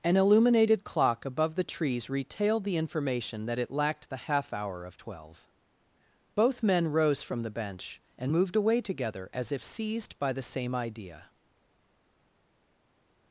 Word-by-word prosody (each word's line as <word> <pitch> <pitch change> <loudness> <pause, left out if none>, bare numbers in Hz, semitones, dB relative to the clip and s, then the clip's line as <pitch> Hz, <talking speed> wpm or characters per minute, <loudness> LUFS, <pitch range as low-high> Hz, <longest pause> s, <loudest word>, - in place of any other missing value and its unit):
An 175 +3 +4
illuminated 220 +2 +6
clock 115 - +1
above 155 +4 0
the 185 - 0
trees 130 -10 -3
retailed 205 +11 0
the 195 -4 -1
information 130 -9 -2
that 120 +1 -2
it 125 - -2
lacked 150 +2 -2
the 130 -1 -8
half 145 -2 0
hour 100 -4 -5
of 90 - -14
twelve. 80 -6 -15 0.9
Both 240 +3 +3
men 180 -5 +4
rose 155 -2 +2
from 120 - -5
the 115 - -5
bench 100 -4 -7 0.2
and 130 +4 -2
moved 180 +4 +2
away 220 +3 +3
together 110 - -5
as 125 -2 -5
if 135 -5 -3
seized 220 - -6
by 140 -2 0
the 135 +1 -6
same 125 0 -4
idea. 110 -10 -7
140 Hz, 155 wpm, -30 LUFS, 115-190 Hz, 0.9 s, illuminated